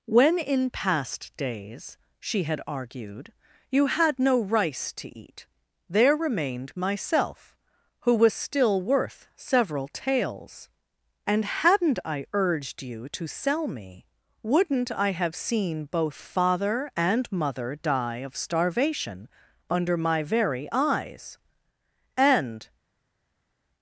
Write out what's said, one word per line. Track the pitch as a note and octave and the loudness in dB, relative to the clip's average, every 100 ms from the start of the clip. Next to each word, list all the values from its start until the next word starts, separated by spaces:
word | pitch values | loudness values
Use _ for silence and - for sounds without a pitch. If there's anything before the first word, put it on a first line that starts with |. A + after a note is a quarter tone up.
"When | - A3 C#4+ F4 | 4 6 6 4
in | D4 C4 C4 | 0 0 0
past | - G3 D#3+ C3 - - - | -2 0 0 -2 -10 -14 -6
days," | C3+ A2 G2+ B2+ - - _ _ | -6 -6 -10 -14 -16 -20 _ _
she | - G#3 | -4 -2
had | D3+ D#3 | -2 -4
argued, | - C#3 B2 B2+ G#2 G2+ D#3+ _ _ _ _ | -4 -6 -6 -10 -10 -10 -14 _ _ _ _
"you | C4+ C#4+ | 2 2
had | C#4+ E4 C4 | 2 2 4
no | C4 B3+ | 2 2
rice | F#3+ A3 F3 C3 - | 2 0 0 -4 -8
to | - - A#2 | -10 -14 -14
eat, | - - - _ _ _ _ | -16 -20 -20 _ _ _ _
there | F#3 B3+ | 2 4
remained | D4+ D#4+ G#3 C#3 B2 C3+ | 4 0 0 -2 -4 -8
myself, | - F#3 G3+ - D#4 A2+ - - _ _ _ _ _ | -4 -4 -4 0 0 0 -6 -20 _ _ _ _ _
who | - | 0
was | A3+ A3+ | 6 4
still | - - C#4+ A#3 G3 | 4 -6 2 2 2
worth | F#3 C4+ A2+ - _ | 2 0 0 -8 _
several | _ - B3+ F#3+ D3 C3+ | _ 0 2 2 -2 -6
taels; | - - C4+ D#3+ G2+ - - - _ _ _ _ _ - | -6 -2 0 0 -4 -14 -18 -20 _ _ _ _ _ 0
and | G#3+ | 0
hadn't | G#3 - E4 G4 E4+ G#3+ | 0 2 4 4 4 0
I | - D3 - | -2 -6 -2
urged | G3+ F#3 D#3+ C#3 - | 0 2 0 -4 -10
you | B2+ A2+ B2 | -8 -8 -8
to | - E3 | -8 -8
sell | - C#4 D#4 D4+ | -4 -2 -2 -2
me, | B2+ F#2 F#2 _ _ _ _ | -6 -10 -18 _ _ _ _
wouldn't | A3 D4 F#4+ C4 B3 | 0 2 4 0 0
I | A#3 G3+ | 0 0
have | E3+ E3+ | 2 -2
seen | - - A3+ F#3 D#3 | -2 -2 0 0 -2
both | D3 E3+ D#3+ | -2 0 0
father | - - - F3+ F3+ G3+ A#3 C#4+ - | -2 -4 2 2 2 0 -2 -4 0
and | E3+ A#3 B3 | 2 2 0
mother | F#3 D3 C3 A#2+ | 0 0 -2 -6
die | D3 D#3+ C3+ A#2+ A#2 | -4 0 0 0 -4
of | C3+ | -8
starvation | - - E3 F3 F3+ D4+ D4+ - F#2 G#2+ _ _ _ _ | -10 -2 2 2 2 -2 -2 -8 -10 -14 _ _ _ _
under | F3 F3 F3 | 0 2 2
my | E3 D#3+ | 2 0
very | D3+ A3+ F#3+ B2+ D3 | 2 0 2 0 -2
eyes? | B3 D4+ F#3 G2 - - - _ _ _ _ _ _ _ - | 0 0 0 -4 -12 -16 -20 _ _ _ _ _ _ _ 2
and | C#4 A#3 B2+ A2 - _ _ _ _ _ _ _ _ _ _ _ | 4 4 0 -8 -12 _ _ _ _ _ _ _ _ _ _ _